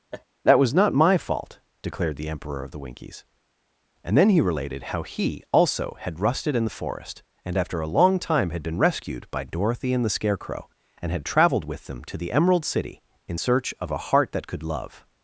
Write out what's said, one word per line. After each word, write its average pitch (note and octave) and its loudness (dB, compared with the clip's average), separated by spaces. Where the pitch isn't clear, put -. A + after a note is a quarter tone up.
"That C3+ 6
was B2+ 4
not F#3 4
my E3 4
fault," - -6
declared E2 -2
the D2+ -6
Emperor D2 -6
of C2+ -10
the D2+ -10
Winkies, B1 -12
and G#2 2
then G3+ 8
he F3+ 6
related C#2+ -2
how E2+ -2
he, C#3+ -4
also, - 2
had E2 -6
rusted B2+ 0
in A2+ 2
the A2 0
forest - -8
and F2+ -2
after F2 -2
a D#2 -2
long F3 4
time A#2 0
had D#2 -4
been E2 -4
rescued G#2 -2
by C#2 -6
Dorothy A2+ -2
and B2 0
the G#2+ 0
Scarecrow - -2
and E2 -2
had D#2 -4
traveled D3+ 4
with D2+ -8
them B1 -10
to - -8
the - -4
Emerald E3+ 4
City - -4
in E2+ -4
search B2 0
of D#2+ -6
a C#2+ -4
heart C#3 2
that - -4
could D#2+ -6
love. D2 -6